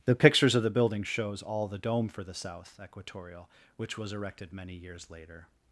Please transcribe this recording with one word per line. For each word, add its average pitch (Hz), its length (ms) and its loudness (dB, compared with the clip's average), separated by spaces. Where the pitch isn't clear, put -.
The 123 100 6
pictures 131 400 8
of 117 80 4
the 110 80 2
building 107 320 2
shows 104 400 -4
all 107 240 -4
the 101 100 -8
dome 113 340 -2
for 101 140 -10
the 90 100 -12
South 87 480 -12
equatorial, 87 680 -16
which 110 200 -8
was 104 160 -8
erected 98 400 -10
many 92 200 -12
years 87 360 -16
later. 82 380 -18